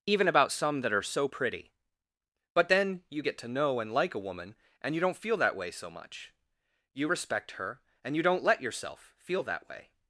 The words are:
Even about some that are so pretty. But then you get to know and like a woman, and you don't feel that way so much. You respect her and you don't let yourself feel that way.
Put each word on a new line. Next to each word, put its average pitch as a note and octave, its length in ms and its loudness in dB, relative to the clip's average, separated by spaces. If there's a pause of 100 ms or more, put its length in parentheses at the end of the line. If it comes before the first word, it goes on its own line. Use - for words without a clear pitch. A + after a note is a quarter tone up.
Even G3+ 220 4
about D#3 240 6
some D3 300 0
that A#2 120 0
are G2+ 80 2
so C#3+ 260 -2
pretty. A2+ 480 -4 (800)
But E3+ 140 4
then F#3+ 400 2
you D3 140 -6
get C#3 180 -2
to A#2+ 80 -10
know C3 320 0
and A2 140 -4
like D#3+ 200 2
a A2 60 -4
woman, F#2+ 360 -8 (260)
and C#3+ 140 -2
you E3 60 0
don't F3+ 160 0
feel A3 200 -2
that B2 180 2
way F2+ 160 -6
so - 180 -12
much. - 440 -16 (600)
You C#3+ 140 -2
respect - 460 -2
her G#2 300 -8 (220)
and C3+ 120 -4
you D#3+ 60 2
don't F3+ 220 4
let G3+ 180 4
yourself - 560 -8
feel - 260 -4
that F#2 240 -6
way. - 220 -14 (200)